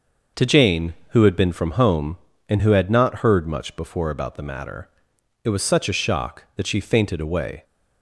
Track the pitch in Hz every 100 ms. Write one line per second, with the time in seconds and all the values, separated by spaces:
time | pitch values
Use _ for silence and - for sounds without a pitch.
0 | _ _ _ - 127 151 117 82 82 -
1 | - 120 104 90 90 85 82 76 123 80
2 | 73 87 _ _ _ 104 107 101 92 117
3 | 127 - 117 98 80 71 - - 80 90
4 | 80 69 64 - 71 67 60 50 - _
5 | _ _ _ _ 117 98 - 170 - 95
6 | - 82 60 - _ - - 104 - 117
7 | 104 82 78 87 62 - _ _ _ _